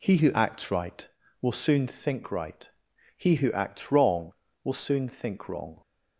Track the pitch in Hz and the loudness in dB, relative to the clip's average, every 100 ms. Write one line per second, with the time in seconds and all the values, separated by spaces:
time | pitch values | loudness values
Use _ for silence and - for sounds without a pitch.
0 | - 185 151 110 120 - - 92 87 - | 4 4 4 4 0 0 -2 -2 -4 -12
1 | - _ _ _ 123 - - 143 127 - | -18 _ _ _ -2 2 2 2 0 -4
2 | - 131 - 92 80 - - _ _ _ | -6 -6 -6 -6 -6 -12 -20 _ _ _
3 | _ _ 180 160 127 98 98 - - 147 | _ _ 2 4 2 0 -4 -6 2 4
4 | 123 87 82 _ _ _ - 127 - 139 | 4 2 -6 _ _ _ -4 -4 -2 -2
5 | 127 - 117 95 - 87 80 80 _ _ | -4 -8 -8 -8 -10 -10 -10 -16 _ _
6 | _ | _